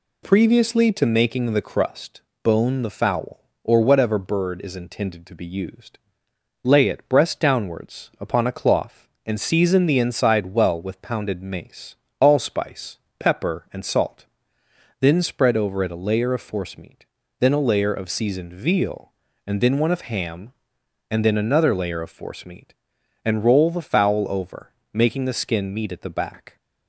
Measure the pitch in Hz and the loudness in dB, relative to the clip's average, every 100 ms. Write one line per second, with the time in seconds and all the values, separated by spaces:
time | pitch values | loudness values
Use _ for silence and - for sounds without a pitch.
0 | _ _ - 202 226 240 226 233 233 - | _ _ 2 4 6 4 2 2 2 2
1 | 120 113 120 127 120 107 - - - - | 2 2 2 0 -2 -2 -2 -2 -2 -4
2 | - - _ _ 117 110 120 135 113 - | -20 -20 _ _ 2 2 2 0 -4 0
3 | 107 90 - - _ _ - 117 113 139 | 0 0 -6 -18 _ _ 2 4 6 4
4 | 120 107 92 101 92 90 92 92 87 - | 4 0 -2 -2 -2 -6 -10 -10 -14 -6
5 | 101 85 87 82 87 95 87 - - _ | -6 -6 -18 -12 -8 -6 -8 -10 -20 _
6 | _ _ _ _ _ _ 123 143 110 - | _ _ _ _ _ _ 2 4 4 -2
7 | _ 131 165 - 147 131 98 82 - - | _ 2 2 0 0 0 -2 -8 -12 -18
8 | - _ - 123 117 - - 90 110 _ | -20 _ -2 0 0 0 2 2 0 _
9 | _ _ - 110 - 165 170 185 175 135 | _ _ -8 -6 -2 2 4 2 2 2
10 | 120 117 117 110 92 104 104 85 95 - | 0 0 2 2 0 2 2 0 -6 -12
11 | - 113 101 87 95 95 - - - _ | -8 -6 -4 -6 -6 -8 -10 -20 -20 _
12 | _ _ 143 147 - - - - - - | _ _ 4 4 0 -6 -8 -12 -18 -20
13 | _ _ - - 90 80 _ 95 - 123 | _ _ -2 0 -4 -6 _ -12 -4 -2
14 | 95 _ _ _ _ _ _ _ _ _ | -2 _ _ _ _ _ _ _ _ _
15 | 135 170 170 - 127 113 104 98 92 85 | 2 2 -2 2 2 2 -2 -2 -4 -4
16 | 95 110 123 127 - 107 90 - 80 _ | -2 0 0 -4 -6 -8 -8 -12 -20 _
17 | _ _ _ _ 127 147 131 104 101 98 | _ _ _ _ 2 2 2 2 0 -2
18 | 92 - 107 92 87 90 127 190 98 - | -8 -6 -4 -4 -10 -6 -2 -2 -2 -6
19 | - _ _ _ - 101 120 139 156 175 | -16 _ _ _ -6 0 0 2 0 -2
20 | - 107 85 82 110 _ _ _ _ _ | -4 -6 -6 -10 -16 _ _ _ _ _
21 | _ 110 110 107 107 143 160 95 87 85 | _ 0 2 0 0 2 2 0 -4 -4
22 | 85 _ 92 - 90 87 _ _ _ _ | -8 _ -14 -14 -16 -20 _ _ _ _
23 | _ _ 113 110 113 135 165 170 - 113 | _ _ -4 0 4 4 2 -2 -2 2
24 | 101 107 101 98 90 - - _ _ 110 | 2 0 -2 -4 -6 -12 -18 _ _ 0
25 | 120 139 131 123 - 107 98 101 107 87 | 0 0 -6 -6 -2 -2 -2 -6 -6 -8
26 | 92 85 87 - - _ _ _ | -8 -6 -6 -10 -20 _ _ _